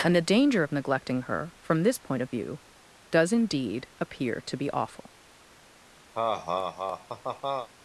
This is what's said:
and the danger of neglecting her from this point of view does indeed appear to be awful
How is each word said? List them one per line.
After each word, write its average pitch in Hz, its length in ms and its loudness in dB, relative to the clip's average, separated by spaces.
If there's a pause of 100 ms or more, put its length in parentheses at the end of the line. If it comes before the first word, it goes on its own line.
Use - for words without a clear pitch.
and 175 120 4
the 170 60 6
danger 214 420 4
of 147 80 -2
neglecting 131 520 -2
her 123 340 -4
from 160 260 0
this 247 160 2
point 127 240 -4
of 127 80 -6
view 107 320 -6 (500)
does 165 220 4
indeed 139 560 0 (100)
appear - 460 -4
to - 120 -6
be 139 140 -4
awful - 340 -6 (2750)